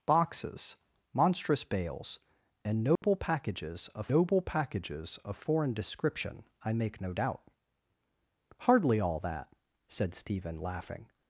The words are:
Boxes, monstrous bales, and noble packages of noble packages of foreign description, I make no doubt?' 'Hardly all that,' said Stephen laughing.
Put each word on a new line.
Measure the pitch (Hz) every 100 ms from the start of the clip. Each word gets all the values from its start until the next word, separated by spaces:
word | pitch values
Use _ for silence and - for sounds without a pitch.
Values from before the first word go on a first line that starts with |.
| -
Boxes, | 160 170 - 73 - - - _ _ _
monstrous | 123 165 175 - 143
bales, | - 98 85 67 - - _ _ _ _
and | 107 110
noble | 117 170 208
packages | 196 - 160 - 92 78 85 -
of | - 104
noble | 147 175 190
packages | - 156 143 98 - 76 82 -
of | 104 98
foreign | - 156 147
description, | 107 104 - 156 - 95 - - _
I | 110
make | 113 110 -
no | 92
doubt?' | 90 120 - _ _ _ _ _ _ _ _ _ _ _ -
'Hardly | - 247 156 110
all | 92 80
that,' | 87 78 - _ _ _ _
said | - 92
Stephen | - - 98 85 80
laughing. | 90 90 - 87 - _